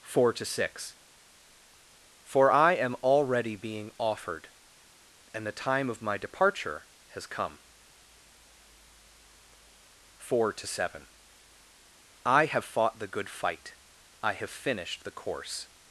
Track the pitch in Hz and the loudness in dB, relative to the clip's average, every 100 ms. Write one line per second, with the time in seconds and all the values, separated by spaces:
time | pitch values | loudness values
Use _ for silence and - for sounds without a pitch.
0 | - 147 120 110 110 - 90 - - - | 0 4 4 2 -6 -2 -4 -4 -16 -16
1 | - - - - - - - - - - | -20 -20 -20 -20 -20 -20 -20 -20 -20 -20
2 | - - - 135 135 139 165 175 123 123 | -20 -20 0 6 8 8 6 4 0 0
3 | 131 143 135 123 117 104 113 107 107 - | 4 4 4 0 0 -6 -8 -8 -10 -2
4 | 113 104 - 80 - - - - - - | -2 -2 -6 -10 -12 -20 -20 -20 -20 -20
5 | - - - 113 107 - 139 131 135 110 | -20 -20 -12 -8 -8 -4 -2 0 0 -4
6 | 110 101 - - 190 196 - 76 - - | -4 -4 -6 2 2 2 -8 -10 -14 -20
7 | - 98 - - 90 73 - - - - | -14 -14 -10 -6 -6 -6 -20 -20 -20 -20
8 | - - - - - - - - - - | -20 -20 -20 -20 -20 -20 -20 -20 -20 -20
9 | - - - - - - - - - - | -20 -20 -20 -20 -20 -20 -20 -20 -20 -20
10 | - - - 120 110 - - - 90 76 | -20 -20 -2 2 2 -2 -8 -4 -4 -6
11 | - - - - - - - - - - | -20 -20 -20 -20 -20 -20 -20 -20 -20 -20
12 | - - 123 135 156 127 - 123 110 110 | -20 -6 2 4 4 0 -2 0 0 -2
13 | 104 107 98 - 92 85 - - - - | -8 -6 -8 -4 -4 -4 -14 -20 -20 -20
14 | - - 110 98 107 - 143 110 85 - | -20 -4 -4 -4 -8 -6 -4 -4 -6 -10
15 | 101 - - 76 - - - - - | -12 -10 -8 -8 -8 -12 -12 -20 -20